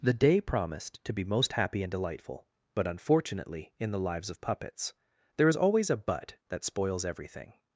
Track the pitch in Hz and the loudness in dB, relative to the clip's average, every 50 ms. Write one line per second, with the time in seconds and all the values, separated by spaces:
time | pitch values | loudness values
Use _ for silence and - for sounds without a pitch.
0 | - 123 123 110 135 147 175 202 - - - 110 90 80 78 73 - - - - | 2 2 4 6 6 6 6 4 2 0 -2 0 0 -2 -6 -8 -10 -14 -16 -10
1 | _ - 110 98 92 95 104 117 - - - - 101 - - 101 95 92 95 92 | _ -6 -4 -4 -2 0 2 2 2 2 2 0 0 0 0 -2 -2 -2 -2 -2
2 | 95 85 80 - _ - 65 - _ _ _ _ _ _ _ 107 92 87 87 90 | -2 -4 -4 -8 _ -12 -12 -12 _ _ _ _ _ _ _ 0 0 0 -2 -4
3 | - - 151 160 156 - - 95 - - 82 80 76 - _ _ 113 107 101 98 | 2 4 4 4 4 -2 -6 -6 -6 -8 -10 -10 -10 -12 _ _ -4 -2 -2 -2
4 | 95 90 85 85 92 104 - _ - - 104 - - - _ - - - - _ | -2 -2 -2 -4 -6 -8 -12 _ -4 -4 -4 -4 -6 -14 _ -8 -10 -10 -10 _
5 | _ _ _ _ _ _ _ - 151 160 160 - 180 196 208 226 214 - 143 110 | _ _ _ _ _ _ _ 4 4 4 6 4 4 4 4 2 2 2 -2 0
6 | - - 90 67 - - - _ _ _ 90 85 - - _ 101 98 95 92 90 | 0 -2 -2 -2 -6 -12 -20 _ _ _ -8 -6 -6 -4 _ 0 0 0 0 0
7 | 90 90 82 - 73 - - 73 62 - - _ _ _ _ | -2 -4 -6 -6 -12 -14 -14 -14 -16 -16 -20 _ _ _ _